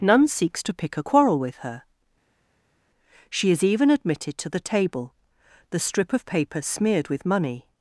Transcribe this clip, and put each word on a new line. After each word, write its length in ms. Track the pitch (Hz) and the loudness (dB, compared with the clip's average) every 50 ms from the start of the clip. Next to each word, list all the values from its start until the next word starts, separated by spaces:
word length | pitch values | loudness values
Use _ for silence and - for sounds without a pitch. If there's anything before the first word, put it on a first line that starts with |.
| 196 | 6
None 240 | 190 214 254 294 | 6 6 6 6
seeks 360 | 302 - - 175 165 - - - | 4 2 0 -2 -2 -2 -4 -6
to 100 | - 185 | -6 -4
pick 240 | - - 151 - | -4 -6 -6 -6
a 60 | - | -6
quarrel 400 | 147 - - 285 285 247 170 139 | -4 4 4 4 6 6 2 0
with 160 | 131 123 - - | -2 -4 -8 -10
her. 240 | - 127 113 120 _ _ _ _ _ _ _ _ _ _ _ _ _ _ _ _ _ _ _ _ _ _ _ _ _ _ _ _ _ _ | -12 -12 -12 -12 _ _ _ _ _ _ _ _ _ _ _ _ _ _ _ _ _ _ _ _ _ _ _ _ _ _ _ _ _ _
She 220 | - - - 190 | -6 -2 2 2
is 120 | 175 151 | 2 4
even 280 | 190 196 208 220 277 277 | 2 2 2 4 4 4
admitted 480 | 294 - _ 170 151 - - 151 143 - | 4 2 _ -2 -4 -4 -4 -10 -10 -8
to 100 | - 160 | -10 -8
the 120 | - 180 | -8 -8
table, 540 | _ - - 208 190 180 - 127 123 127 _ _ _ _ _ _ _ _ _ _ _ _ | _ -2 -2 0 0 0 -2 -6 -10 -10 _ _ _ _ _ _ _ _ _ _ _ _
the 120 | - 165 | -6 -4
strip 340 | - - - 202 185 - - | -4 -2 -2 -2 -2 0 -2
of 100 | 247 _ | -4 _
paper 380 | - - 165 147 _ - 160 | -4 -4 -4 -4 _ -6 -8
smeared 460 | - - - - 208 220 214 165 143 - | -8 -6 -4 -2 0 0 0 0 -2 -4
with 180 | 143 139 - | -6 -6 -2
money. 420 | 180 196 202 160 131 120 120 _ _ _ _ | -2 -2 0 -2 -4 -6 -10 _ _ _ _